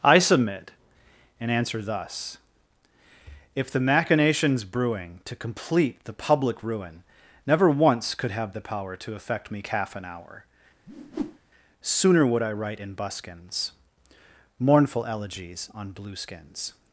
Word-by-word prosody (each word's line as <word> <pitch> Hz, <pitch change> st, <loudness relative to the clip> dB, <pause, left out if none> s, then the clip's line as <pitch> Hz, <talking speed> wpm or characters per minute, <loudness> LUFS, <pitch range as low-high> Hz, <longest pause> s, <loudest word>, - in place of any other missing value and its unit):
I -, -, +11 dB
submit; 115 Hz, -, +3 dB, 0.7 s
and 115 Hz, 0 st, -3 dB
answer 120 Hz, -1 st, 0 dB
thus: 110 Hz, 0 st, -7 dB, 1.1 s
If 135 Hz, -1 st, -3 dB
the 135 Hz, -, 0 dB
machinations 150 Hz, -1 st, +4 dB
brewing, 100 Hz, -4 st, -4 dB
To 125 Hz, -, -9 dB
complete 120 Hz, +6 st, -1 dB
the -, -, -11 dB
public 135 Hz, -7 st, +1 dB
ruin, 95 Hz, -7 st, -7 dB, 0.4 s
Never 160 Hz, +5 st, +6 dB
once 140 Hz, -6 st, +4 dB
could 125 Hz, -4 st, -4 dB
have 110 Hz, -2 st, -5 dB
the 110 Hz, -, -9 dB
power 95 Hz, -3 st, -7 dB
To 110 Hz, +4 st, -10 dB
affect 105 Hz, -, -7 dB
me 105 Hz, -1 st, -8 dB
calf 100 Hz, -1 st, -4 dB
an 100 Hz, -2 st, -10 dB
hour; 85 Hz, -1 st, -15 dB, 1.4 s
Sooner 175 Hz, -6 st, +5 dB
would 120 Hz, -1 st, +2 dB
I 110 Hz, -1 st, -2 dB
write 105 Hz, 0 st, -6 dB
in 100 Hz, -1 st, -11 dB
buskins, 90 Hz, -3 st, -6 dB, 0.8 s
Mournful 135 Hz, -3 st, +5 dB
elegies 95 Hz, -6 st, -8 dB
on 100 Hz, -2 st, -11 dB
Blueskins. 100 Hz, -1 st, -10 dB
110 Hz, 130 wpm, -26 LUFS, 100-135 Hz, 1.4 s, I